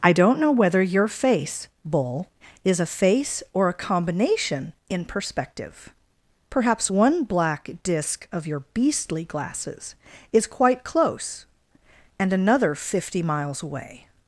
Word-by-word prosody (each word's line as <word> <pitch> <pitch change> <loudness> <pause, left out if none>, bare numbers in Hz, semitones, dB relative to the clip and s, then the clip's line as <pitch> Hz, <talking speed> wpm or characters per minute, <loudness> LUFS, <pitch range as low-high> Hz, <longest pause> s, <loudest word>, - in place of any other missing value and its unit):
I 175 0 +8
don't 210 - +5
know 305 -1 +4
whether 190 -8 +5
your 195 +2 +3
face, 205 - 0 0.2
Bull, 140 +2 -2 0.3
is 185 -1 +2
a 175 - +1
face 200 - +1
or 190 -1 +3
a - - -3
combination 175 - -1 0.2
in 180 -3 -4
perspective. 200 +3 -8 0.6
Perhaps 235 -6 +2
one 255 - +4
black 165 - -1
disc 160 -5 -2
of 170 -2 -6
your 150 -2 -5
beastly 225 - 0
glasses - - -8 0.4
is 225 -1 +5
quite 250 -1 +2
close 325 -1 -1 0.7
and 190 0 0
another 190 - +3
fifty 180 +2 -3
miles 145 -3 -3
away. 145 -4 -11
185 Hz, 130 wpm, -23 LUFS, 165-225 Hz, 0.7 s, I